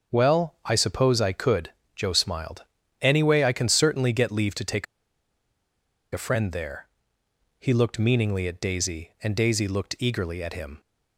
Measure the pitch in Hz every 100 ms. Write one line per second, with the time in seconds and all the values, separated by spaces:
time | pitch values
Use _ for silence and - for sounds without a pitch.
0 | _ 120 131 165 165 _ - 117 107 -
1 | 131 117 98 92 - 98 80 _ _ -
2 | 98 87 - 82 80 - - _ _ _
3 | 131 151 151 151 127 127 117 - 156 135
4 | 127 117 117 107 104 - 107 110 - _
5 | _ _ _ _ _ _ _ _ _ _
6 | _ - - 117 101 85 76 69 - _
7 | _ _ _ _ _ _ - 120 117 -
8 | 110 123 107 95 90 87 101 92 95 82
9 | 82 _ 110 104 113 107 101 98 - -
10 | 123 117 87 87 85 92 73 73 _ _
11 | _